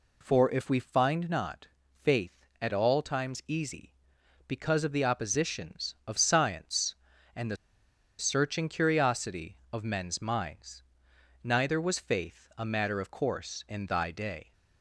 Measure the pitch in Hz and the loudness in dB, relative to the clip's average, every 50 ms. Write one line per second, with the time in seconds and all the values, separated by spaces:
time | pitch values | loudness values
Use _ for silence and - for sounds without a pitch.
0 | _ _ _ _ - - 139 127 127 131 - 131 - - 139 127 - - - 131 | _ _ _ _ -2 4 6 6 6 6 4 -2 0 0 -2 -2 -2 0 2 4
1 | 127 135 156 170 175 165 170 139 101 78 - _ - - _ _ _ _ _ _ | 4 4 2 0 -2 -2 -2 -2 -2 -4 -8 _ -18 -20 _ _ _ _ _ _
2 | _ 151 139 117 92 85 _ _ _ _ _ _ 113 113 101 98 110 120 131 151 | _ 2 2 2 0 -4 _ _ _ _ _ _ -4 -2 0 4 4 4 4 2
3 | 147 - 147 131 131 131 131 - _ - 156 165 156 131 - - - - _ _ | 0 -2 -4 -4 -4 -4 -8 -10 _ -4 -4 -4 -4 -6 -8 -14 -18 -20 _ _
4 | _ _ _ _ _ _ _ _ _ - 139 - - - 160 156 156 156 139 143 | _ _ _ _ _ _ _ _ _ -8 -6 -4 0 2 2 2 2 2 2 2
5 | 131 123 127 - 117 104 - 143 165 - - - 95 80 - - - - - _ | 2 2 2 0 -2 0 0 0 0 0 -4 -8 -10 -12 -10 -8 -8 -10 -10 _
6 | _ - 120 - - - 175 160 147 113 90 78 - _ - - - - - _ | _ -6 0 0 2 4 6 4 4 2 0 -6 -10 _ -4 -4 -4 -4 -6 _
7 | _ _ _ _ _ _ _ - 120 110 104 - _ _ _ _ _ _ _ _ | _ _ _ _ _ _ _ -6 -4 -4 -4 -6 _ _ _ _ _ _ _ _
8 | _ _ _ - - - - 135 143 143 - - 165 156 - - 165 160 160 156 | _ _ _ -6 -4 0 2 2 2 2 0 -4 -4 -4 0 2 2 4 4 4
9 | 139 127 120 - - 110 90 85 80 - - _ _ _ - 113 104 110 104 95 | 4 4 2 0 -4 -6 -6 -6 -8 -10 -14 _ _ _ -8 -6 -2 -2 -2 -2
10 | 90 87 - - 107 110 117 113 90 76 82 - - - - - _ _ _ _ | -4 -4 -6 -6 -2 -2 -2 -2 -2 -4 -8 -14 -18 -20 -20 -20 _ _ _ _
11 | _ _ _ _ _ _ _ _ - 120 120 123 135 143 156 160 165 180 180 - | _ _ _ _ _ _ _ _ -2 0 2 2 2 2 0 0 0 0 -2 -2
12 | - _ 120 95 82 82 - - - _ - - 113 110 110 107 107 104 104 98 | -2 _ -2 0 0 -6 -12 -20 -20 _ -10 -8 -4 -2 0 0 0 0 0 -2
13 | 95 - - - 147 127 98 80 82 - - - - - 104 104 101 92 95 87 | -4 -6 -4 -2 -2 -2 -2 -4 -8 -10 -12 -12 -10 -8 -8 -8 -4 -2 0 0
14 | 85 85 82 101 107 107 90 76 - _ _ _ _ _ _ _ | 0 -2 -4 -6 -6 -6 -6 -8 -12 _ _ _ _ _ _ _